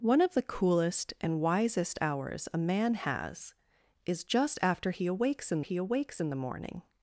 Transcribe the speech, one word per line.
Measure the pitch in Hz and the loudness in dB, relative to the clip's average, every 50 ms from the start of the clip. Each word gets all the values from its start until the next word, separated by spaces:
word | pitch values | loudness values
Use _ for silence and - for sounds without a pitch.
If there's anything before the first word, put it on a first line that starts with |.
One | - 220 254 302 | 4 4 6 6
of | 359 359 - | 6 6 4
the | 254 | 0
coolest | 240 - - - 196 180 175 170 165 170 185 - - - - _ | 0 0 -2 2 4 4 4 4 4 2 0 -4 -8 -8 -8 _
and | - 165 165 156 | -2 0 0 2
wisest | 156 165 170 196 226 233 - 185 170 - - - | 2 2 4 4 2 2 0 0 -2 -2 -2 -2
hours | - 151 143 139 131 - - - - - - | -2 -2 0 -2 -4 -6 -6 -8 -8 -4 -2
a | |
man | 165 165 170 185 202 220 233 233 | 0 0 2 2 2 2 0 0
has, | 202 - 147 127 - - 76 - - - - _ _ _ _ _ _ _ _ _ _ _ | 0 -2 -2 -2 -2 -4 -6 -10 -12 -16 -18 _ _ _ _ _ _ _ _ _ _ _
is | - 180 165 - | -4 -4 -4 -2
just | - - 233 277 302 - - | 0 2 2 2 2 0 0
after | - 185 175 - - 185 | 0 0 0 0 -2 -4
he | 180 - 185 | -2 -2 -2
awakes | 175 185 190 233 269 285 - - - | -2 0 0 0 0 0 -2 -2 -2
in | 175 156 | -2 -2
he | 143 - 185 | 0 -2 -2
awakes | 175 185 196 240 277 285 - - - | -4 -2 -2 -2 -2 -2 -4 -4 -4
in | 165 151 | -2 -2
the | 139 | -2
morning. | 135 131 127 - - - - - - - _ _ _ | -2 -4 -4 -6 -6 -8 -8 -10 -12 -14 _ _ _